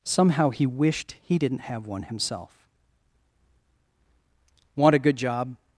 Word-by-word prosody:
Somehow 170 Hz, -5 st, +3 dB
he 130 Hz, +3 st, -1 dB
wished 150 Hz, +4 st, -1 dB
he 175 Hz, -1 st, -1 dB
didn't 135 Hz, -4 st, -2 dB
have 115 Hz, -4 st, -9 dB
one 100 Hz, -1 st, -8 dB
himself. 115 Hz, -3 st, -5 dB, 2.2 s
"Want 150 Hz, +2 st, +6 dB
a -, -, +5 dB
good 145 Hz, 0 st, +2 dB
job 125 Hz, -1 st, -4 dB
130 Hz, 125 wpm, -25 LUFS, 120-150 Hz, 2.2 s, Want